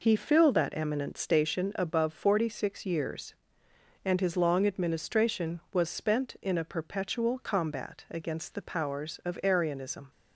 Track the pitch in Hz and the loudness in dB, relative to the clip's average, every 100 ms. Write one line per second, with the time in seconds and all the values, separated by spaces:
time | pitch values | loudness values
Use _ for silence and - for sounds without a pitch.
0 | 233 220 - 302 320 190 143 - 151 147 | 4 2 4 6 6 4 0 -2 -2 -2
1 | 143 - - 160 156 - 190 - 170 165 | -4 -6 2 2 4 0 -2 -2 0 0
2 | 156 - 202 208 226 - 202 - 190 165 | 0 2 2 4 0 -2 -4 -4 -2 -2
3 | 131 - - _ _ _ _ _ _ _ | -2 -6 -14 _ _ _ _ _ _ _
4 | 190 185 180 170 170 180 202 196 175 165 | -2 0 0 2 2 4 2 0 -2 -2
5 | - 220 226 - 165 170 _ 180 170 - | -2 0 0 0 -4 -4 _ 0 0 -2
6 | - 226 262 - 196 175 160 170 - 202 | 0 0 0 -6 -2 -2 -2 -6 -4 -6
7 | 196 - 233 254 - 190 160 143 - - | -4 -2 -2 -2 -2 0 0 -4 -8 -12
8 | - 165 165 160 - - - 175 143 143 | -10 -6 -4 -6 -6 -10 -6 -4 -2 -4
9 | 156 - 175 175 196 185 160 139 131 - | -6 -6 -8 -2 2 2 2 -4 -8 -10
10 | 135 _ _ | -12 _ _